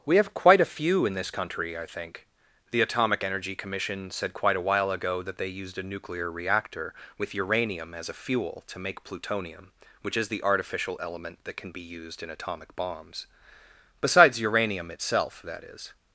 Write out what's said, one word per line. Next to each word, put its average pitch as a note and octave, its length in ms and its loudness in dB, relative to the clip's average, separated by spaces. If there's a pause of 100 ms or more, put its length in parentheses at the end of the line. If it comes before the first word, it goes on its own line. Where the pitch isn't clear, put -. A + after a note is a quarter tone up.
We D3+ 100 4
have G3 180 4
quite F#3 280 10
a - 100 4
few D#3+ 340 2
in G2+ 80 0
this F#2+ 180 -4
country, E2+ 480 -4
I E2 80 -6
think. E2 400 -10 (460)
The A#2 100 4
Atomic A2 440 2
Energy F#2+ 320 -4
Commission G2 560 -6
said F#2+ 220 -4
quite G2 220 2
a F#2 60 0
while G2 300 2
ago F#2 320 -2
that F#2 160 -8
they F#2+ 80 -2
used F#2 300 -8
a F#2+ 60 -6
nuclear F#2 480 -6
reactor E2+ 640 -2 (240)
with - 160 -4
uranium G2 600 0
as E2 160 -8
a E2 100 -10
fuel A#2 480 -2
to - 120 -12
make F#2+ 240 -8
plutonium, F2+ 680 -8 (320)
which G2+ 140 -2
is A2 120 0
the G#2+ 140 -4
artificial F#2+ 580 0
element E2+ 440 -8
that - 120 -8
can F#2 160 -10
be F2+ 80 -10
used E2 420 -12
in E2+ 80 -10
atomic D#2+ 460 -8
bombs. E2+ 500 -6 (760)
Besides C#3 400 8
uranium G#2+ 500 0
itself, E2 540 -2
that E2 200 -10
is." - 320 -16 (180)